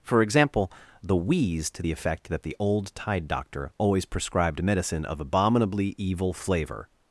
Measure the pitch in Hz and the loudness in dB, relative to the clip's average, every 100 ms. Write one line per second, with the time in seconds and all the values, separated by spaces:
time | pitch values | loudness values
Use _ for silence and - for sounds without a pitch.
0 | - 120 107 147 147 110 95 - - - | 4 4 6 4 4 2 -2 -4 -20 -14
1 | 87 92 90 180 110 80 80 - 87 80 | 0 0 2 2 2 0 -4 -4 -4 -2
2 | 82 80 - 80 78 - 101 104 98 - | -4 -4 -4 -6 -6 -4 0 0 -2 -8
3 | - 98 76 69 - 71 69 - 104 95 | -4 -4 -2 -6 -6 -8 -8 0 2 2
4 | - 95 - 92 85 76 90 95 - 80 | 0 -6 -2 0 0 0 0 0 0 -4
5 | 76 76 71 95 104 120 107 98 98 - | -4 -6 0 2 4 4 2 0 -4 -4
6 | 95 90 92 90 - 87 73 53 - _ | -4 -2 -2 -2 -2 0 -2 -10 -14 _
7 | _ | _